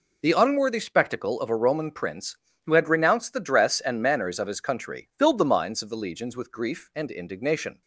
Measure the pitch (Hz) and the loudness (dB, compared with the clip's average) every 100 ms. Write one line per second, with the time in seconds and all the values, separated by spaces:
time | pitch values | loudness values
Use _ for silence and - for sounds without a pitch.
0 | _ _ 147 165 247 285 269 226 - 180 | _ _ 2 4 4 4 0 -2 0 2
1 | - 120 120 123 113 113 123 156 156 151 | 2 -2 -4 -4 -2 2 2 2 -4 -6
2 | 87 78 - - _ _ - 160 156 160 | -6 -6 -14 -16 _ _ 2 2 4 2
3 | 160 233 - 254 160 131 110 - 135 117 | 4 2 -2 -8 2 4 4 0 -4 -2
4 | 123 147 92 90 101 101 - 120 - 64 | 0 0 -2 -4 -6 -6 -6 -6 -8 -14
5 | _ _ 302 240 147 95 85 113 107 113 | _ _ 2 4 4 4 2 -8 -10 -8
6 | 98 82 123 120 123 110 117 170 - 151 | -8 -8 -10 -10 -12 -6 -6 -6 -10 -10
7 | 147 - 87 95 135 156 - - | -8 -10 -10 -6 -2 -2 -4 -10